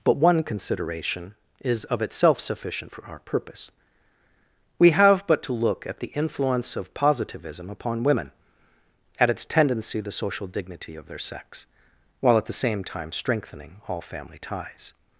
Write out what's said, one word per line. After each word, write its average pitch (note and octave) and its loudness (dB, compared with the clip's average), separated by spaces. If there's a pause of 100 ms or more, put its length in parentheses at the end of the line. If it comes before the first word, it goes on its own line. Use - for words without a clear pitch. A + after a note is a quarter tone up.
But A#2+ 6
one D#3+ 4
consideration F2+ -4 (240)
is A#2+ 0
of A2+ -2
itself D3 4
sufficient - -6
for - -16
our D#2+ -10
purpose. - -6 (1040)
We E3+ 10
have G3 6
but D3 2
to B2+ -4
look A2+ 0
at - -8
the B2 -6
influence C3+ -2
of G2 -8
Positivism F2+ -2
upon A#2 -4
Women, A#2 2 (880)
at A#2+ 6
its - 0
tendency B2 0
the G2+ -8
social G2+ -4
dignity F2+ -8
of D#2 -14
their D#2+ -12
sex, - -10 (540)
while B2 6
at G#2+ 2
the - -6
same G#2+ 0
time E2 -8
strengthening F2 -4 (100)
all E2+ -4
family D2+ -12
ties. - -10 (260)